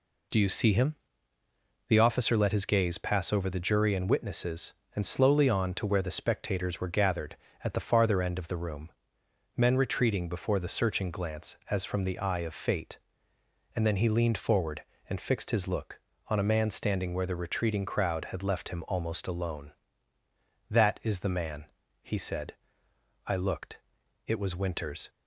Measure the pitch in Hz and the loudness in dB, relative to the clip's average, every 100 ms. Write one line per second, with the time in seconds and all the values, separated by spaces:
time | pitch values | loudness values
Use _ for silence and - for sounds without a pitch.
0 | _ _ _ 110 98 - 113 98 139 - | _ _ _ 2 4 4 4 4 0 -2
1 | _ _ _ _ _ _ _ _ _ 107 | _ _ _ _ _ _ _ _ _ 6
2 | 117 - - 113 101 104 - 101 90 82 | 6 4 2 2 2 2 2 2 2 -2
3 | - 101 - 104 92 90 87 107 107 95 | -2 0 2 0 0 -2 0 2 2 0
4 | 92 131 107 - 87 82 - - _ - | 0 0 0 -2 -2 -2 -4 -6 _ 0
5 | 101 - 131 147 139 98 92 90 104 98 | 2 4 4 4 2 2 -2 -4 0 0
6 | 90 - - 110 - 95 90 - 92 104 | 0 0 0 -4 -4 -2 -2 -4 -4 2
7 | 98 85 76 - _ _ - - - 117 | 2 0 -6 -14 _ _ -4 -4 2 2
8 | 113 95 90 90 85 85 85 73 78 _ | 4 2 0 -2 -4 -6 -4 -8 -12 _
9 | _ _ _ _ _ - 120 131 131 - | _ _ _ _ _ 0 2 2 0 0
10 | 120 101 85 87 - 101 87 - 117 - | 0 0 -4 -4 -2 -2 0 0 0 0
11 | 92 87 85 78 - - - 104 - 104 | -4 -4 -6 -4 -8 -8 -4 -2 0 0
12 | 95 92 98 90 82 - - 87 78 - | -2 -2 -2 -2 -4 -4 -2 -2 -4 -18
13 | _ _ _ _ _ _ _ - 110 98 | _ _ _ _ _ _ _ 0 0 2
14 | 113 110 120 110 - 104 82 76 - _ | 2 4 2 0 2 2 0 -8 -14 _
15 | - 98 - 127 - 107 90 85 - - | -6 -6 -2 -2 0 -2 0 -4 -4 -20
16 | _ _ - 104 101 110 110 - 107 95 | _ _ -4 0 2 2 2 0 0 0
17 | 90 90 92 87 87 - 113 104 98 - | -2 -2 -2 -4 -4 -2 0 0 -2 0
18 | 92 82 - 92 98 92 - 87 - 92 | 0 -2 -4 -4 -2 -4 -4 -6 -2 -2
19 | 82 82 - 87 87 76 71 _ _ _ | -2 -4 -4 -4 -4 -6 -12 _ _ _
20 | _ _ _ _ _ _ _ 113 107 - | _ _ _ _ _ _ _ 4 4 2
21 | 113 101 98 90 82 76 73 _ _ _ | -2 0 0 -2 -4 -8 -14 _ _ _
22 | - 101 - 78 76 - _ _ _ _ | -6 -2 -2 -2 -6 -14 _ _ _ _
23 | _ _ - 95 95 85 - - _ _ | _ _ -4 0 0 -2 -8 -18 _ _
24 | _ _ - 110 98 87 95 87 78 73 | _ _ -4 -2 -2 -2 -2 -2 -4 -6
25 | - _ | -8 _